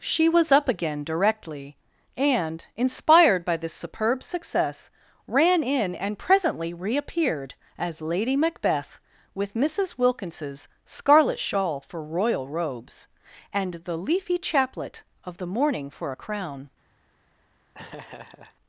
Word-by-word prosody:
She 325 0 +3
was 330 -2 +4
up 285 +1 +6
again 155 - -2
directly, 160 -5 -2 0.4
and, 230 - 0
inspired 255 - +5
by 175 - +1
this 165 0 -6
superb 230 +9 -2
success, 355 -1 -3 0.4
ran 335 +4 +4
in 245 -10 0
and 200 +4 -4
presently 325 - +2
reappeared 205 - -2 0.2
as 170 -2 -5
Lady 185 +12 -1
Macbeth 320 +4 -1 0.4
with 200 +1 -4
Missus 310 - -1
Wilkins's 165 - -2 0.2
scarlet 295 +2 +4
shawl 180 -8 -1
for 160 +4 -10
royal 165 - -1
robes, 145 -6 -6 0.5
and 190 -3 -2
the 170 0 -6
leafy 355 - -1
chaplet 275 -7 -1 0.2
of 180 -1 -11
the 180 - -6
morning 215 - -1
for 140 - -7
a 130 - -6
crown. 150 -10 -7
200 Hz, 120 wpm, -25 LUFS, -, 0.5 s, up